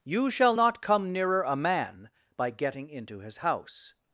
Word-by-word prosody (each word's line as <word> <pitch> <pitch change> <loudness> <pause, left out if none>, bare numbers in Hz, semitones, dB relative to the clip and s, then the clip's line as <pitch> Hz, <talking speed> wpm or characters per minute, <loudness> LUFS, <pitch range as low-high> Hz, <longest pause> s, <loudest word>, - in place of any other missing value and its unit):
You 230 - 0
shall 245 -1 +5
not 235 0 +3
come 200 -3 +1
nearer 185 0 +1
a 140 -6 -1
man 135 - -2 0.3
by 125 -1 -2
getting 135 +2 -6
into 110 -8 -13
his 105 +1 -7
house. - - -3
170 Hz, 175 wpm, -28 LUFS, 125-210 Hz, 0.3 s, shall